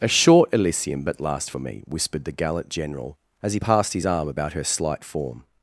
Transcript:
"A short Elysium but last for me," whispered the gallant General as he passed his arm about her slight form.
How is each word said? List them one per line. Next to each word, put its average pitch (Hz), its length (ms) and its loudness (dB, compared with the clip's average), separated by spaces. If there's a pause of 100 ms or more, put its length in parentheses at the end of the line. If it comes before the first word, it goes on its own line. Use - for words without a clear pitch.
"A 117 40 0
short 170 440 8
Elysium 80 520 0
but 78 180 -4
last 71 300 -4
for 67 100 -8
me," 55 280 -8
whispered 76 380 -4
the 78 80 -6
gallant 82 360 -4
General 73 500 -8 (240)
as 104 100 -2
he 104 80 -2
passed 107 360 2
his 90 120 -2
arm 85 240 0
about 73 240 -4
her 76 120 -6
slight 76 400 -2
form. 64 400 -8 (180)